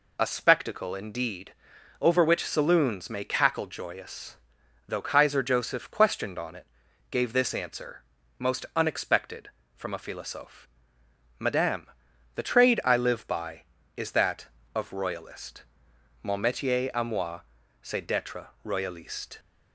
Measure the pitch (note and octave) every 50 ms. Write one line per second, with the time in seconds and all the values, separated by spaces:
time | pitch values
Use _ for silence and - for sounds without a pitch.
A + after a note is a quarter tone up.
0 | _ _ _ - A2+ - - - - E3 E3 - - A#2 G#2 - - F2+ F#2+ G2
1 | G#2 G#2+ G#2+ B2 B2+ A#2 G2 F2 F#2+ - - _ _ - - - - - - _
2 | - E3 D#3+ F3+ E3 D#3 E3+ - - - - D#3 D3 D#3 F3 E3+ D3 B2+ G#2 F#2
3 | - - A2 G2+ G#2 - - - C#3+ C3+ - B2+ G#2+ F#2+ - - F#2 F2 F2+ F#2+
4 | F#2 - - - - - - _ _ _ _ _ _ _ _ _ _ - A2 G#2
5 | - - - D3 D3 D3 C#3+ C#3 B2+ B2+ B2+ B2 A#2+ - - B2 - - - -
6 | G#3+ G#3 - - - G2+ F2+ F2 E2 E2 E2+ F2 - _ _ _ _ _ _ _
7 | _ _ - B2 B2 A2+ A2+ C3 B2+ - - G#2 F2+ E2 - - - D2 - -
8 | _ _ _ _ _ _ _ _ B2+ B2+ B2+ - - - _ E3 D#3+ D#3+ - -
9 | - _ A#2+ G#2 - - F2+ D2+ - - _ _ _ _ _ _ - G#2+ G2+ F#2+
10 | - G#2 F#2+ F2+ E2+ - - D#2 - - - - - _ _ _ _ _ _ _
11 | _ _ _ _ _ _ _ _ A2+ A#2+ A#2 D3+ F3 E3 A2+ F2+ - - - _
12 | _ _ _ _ _ _ _ - - - - B3 B3 B3+ A#3+ G#3 - - B2 B2
13 | B2 B2 A#2+ A2+ - - F2 E2+ E2+ E2 E2 E2 _ _ _ _ _ _ _ -
14 | A2+ - - A#2 G2+ F#2 F2+ - - - _ - _ _ _ A2+ G#2 - F#2+ G2
15 | F#2+ F#2 F2 E2+ E2 - - - - - _ - - _ _ _ _ _ _ _
16 | _ _ _ _ - G#2 G2+ G2 G#2 A#2+ C3 - C#3+ C3 B2 B2+ B2+ - - A#2+
17 | A#2+ A#2+ A2+ G2 F2 E2+ E2+ F2+ - _ _ _ _ _ _ _ _ - - G2
18 | E2+ F2 A2 G2 - - - F2+ E2 - _ _ _ G#2+ G2+ F#2+ F#2+ F#2 F2+ E2+
19 | E2 - - - - _ - - _ _ _ _ _ _